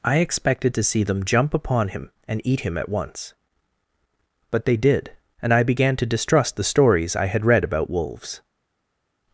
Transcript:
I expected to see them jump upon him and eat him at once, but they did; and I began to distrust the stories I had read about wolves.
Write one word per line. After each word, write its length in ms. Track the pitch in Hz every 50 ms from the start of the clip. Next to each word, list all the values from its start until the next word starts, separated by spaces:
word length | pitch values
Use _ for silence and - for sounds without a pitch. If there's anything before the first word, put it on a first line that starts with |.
| -
I 140 | 117 135
expected 560 | 160 175 - - - - 135 131 - - 127 -
to 100 | 113 104
see 200 | - - 113 104
them 200 | 101 95 98 95
jump 300 | - - 117 135 151 -
upon 360 | 156 - - 127 120 107
him 240 | 95 - - 65 - _ _ _
and 140 | - 113 107 -
eat 160 | 123 131 -
him 160 | - 92 85
at 120 | 82 - -
once, 460 | 101 101 78 69 - - - - _ _ _ _ _ _ _ _ _ _ _ _ _ _ _ _ _ _ _ _ _ _ _ _
but 140 | - 113 -
they 120 | 135 120
did; 360 | 110 117 143 131 90 - - - _ _ _ _ _
and 120 | - 117
I 100 | 117 120
began 340 | 120 120 123 127 131 135 131
to 100 | 127 123
distrust 500 | 117 117 113 - - 160 151 127 - -
the 60 | -
stories 540 | 104 - - - 139 123 101 82 82 87 -
I 100 | - 95
had 180 | 92 98 113 104
read 200 | 117 120 104 85
about 240 | 90 - 78 78 -
wolves. 520 | 90 87 80 67 57 - - - - - _ _ _ _ _ _ _ _ _ _ _ _ _ _ _ _ _ _